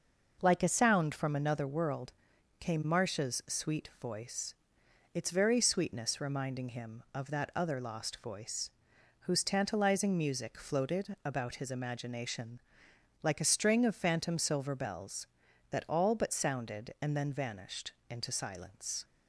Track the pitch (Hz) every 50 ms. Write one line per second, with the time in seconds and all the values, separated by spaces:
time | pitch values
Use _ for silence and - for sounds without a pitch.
0 | _ _ _ _ _ _ _ - - 180 180 - 180 175 - - 254 233 214 185
1 | 160 151 - - - 151 147 143 147 151 151 143 143 135 139 160 170 151 135 123
2 | 127 - _ _ _ _ _ _ _ _ _ _ - - 165 156 151 151 165 180
3 | 190 180 - - 143 127 120 - - - - - - 156 156 156 - - - _
4 | - 120 107 107 120 127 - - - - - _ _ _ _ _ _ _ _ _
5 | _ _ _ 175 - - 170 185 202 220 240 247 220 - - 196 165 - - 117
6 | 113 - - - 147 139 139 139 135 135 131 131 127 123 113 117 117 110 110 117
7 | - _ - 139 135 139 147 147 143 - _ - 175 165 143 127 123 117 110 113
8 | - - - - - 117 101 101 113 - - - - - _ _ _ _ _ -
9 | - _ _ _ - - 180 175 - - - 196 202 - - 214 208 196 196 190
10 | - 202 190 170 156 143 135 123 117 110 - - - - 151 139 135 127 165 185
11 | 202 - 196 _ _ 143 127 147 123 123 - - 143 127 131 123 127 123 123 117
12 | - 120 123 120 120 123 - - 117 113 120 120 _ _ _ - - - - _
13 | _ _ _ _ - 160 151 - 160 - - - - 214 220 233 247 233 185 -
14 | - 175 165 165 - 175 170 156 - - 156 143 131 143 139 131 139 107 92 82
15 | 95 95 - - - _ _ _ _ _ _ _ _ _ - 135 - - - 165
16 | 180 214 233 220 - - - - - 151 135 127 117 110 110 104 120 - - _
17 | 143 151 147 147 143 147 135 143 139 120 104 95 95 - - - - - _ _
18 | _ _ 123 120 - - 123 - 143 107 95 87 90 95 - _ - - - -
19 | - _ _ _ _